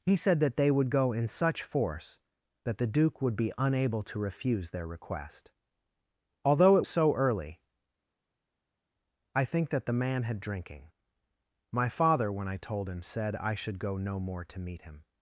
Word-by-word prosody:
He 195 +2 +5
said 180 -3 +4
that 145 -5 +1
they 145 -1 +5
would 135 -2 +3
go 130 -2 +3
in 115 +1 -1
such 165 +8 +1
force - - -3 0.4
that 115 -4 -3
the 120 - 0
duke 155 +7 +2
would 125 -4 +1
be 110 +1 -1
unable 130 -4 +1
to 105 - -7
refuse 100 -2 -3
their 90 -2 -6
request. 85 0 -10 0.9
Although 180 +8 +8
it - - +3
so 155 -3 +4
early, 100 - -1 1.7
I 135 0 +3
think 165 +1 -1
that 140 -4 -2
the 120 - -1
man 125 +1 0
had 115 -3 -4
drinking. 90 -7 -9 0.8
My 125 +1 +1
father, 155 -8 +3
when 100 -1 -6
I 95 0 -5
told 100 0 -6
him, 90 -1 -8
said 105 +2 -3
I 110 0 -2
should 100 -2 -6
go 100 -2 -4
no 95 0 -4
more 95 -1 -6
to 90 +4 -11
meet 90 -1 -9
him." 75 -1 -18
115 Hz, 175 wpm, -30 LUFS, 95-135 Hz, 1.7 s, Although